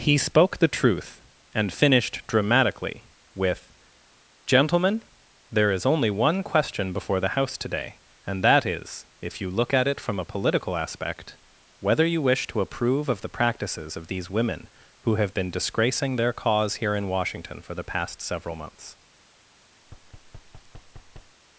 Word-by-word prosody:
He 145 -1 +5
spoke 160 +6 +4
the 165 - +5
truth, 145 - 0 0.3
and 105 -3 0
finished 130 - +3
dramatically 115 +4 +1 0.3
with: 90 -11 -2 0.7
"Gentlemen, 175 +11 +4 0.5
there 105 -2 +3
is 95 -1 -3
only 135 -4 +3
one 150 - +2
question 150 - -1
before 95 +2 -2
the 95 0 -1
House 135 -1 0
today - - -6 0.3
and 95 0 -5
that - - +7
is, - - -6
if - - -8
you 95 -2 -4
look 120 +7 -1
at 130 +1 +4
it 140 - -2
from 105 - -4
a 90 -3 -6
political - - -1
aspect, - - -6 0.4
whether 160 +1 +3
you 165 -1 0
wish 130 -2 +2
to - - -2
approve 135 +4 -1
of 115 -6 -1
the - - -9
practices 105 -9 -2
of 80 - -11
these 90 0 -7
women 115 +3 -2 0.3
who 110 - +1
have 105 -3 0
been 90 -1 -2
disgracing 130 +7 0
their 120 0 +1
cause 110 -3 0
here 105 -2 -1
in 100 -2 -3
Washington 95 -1 -4
for - - -11
the - - -9
past - - -4
several 85 - -6
months." 80 0 -14
115 Hz, 155 wpm, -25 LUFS, 95-135 Hz, 0.7 s, that